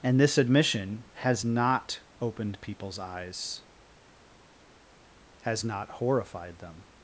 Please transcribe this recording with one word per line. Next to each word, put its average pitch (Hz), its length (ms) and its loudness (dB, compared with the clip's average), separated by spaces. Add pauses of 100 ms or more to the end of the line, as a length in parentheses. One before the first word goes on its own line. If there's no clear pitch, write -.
And 127 160 4
this 143 180 6
admission 120 760 2
has 120 320 0
not 120 560 0 (220)
opened 110 400 -4
people's 98 380 -10
eyes, 90 640 -10 (1800)
has 113 220 -2
not 104 260 -6
horrified 95 680 -4
them! 85 240 -18 (200)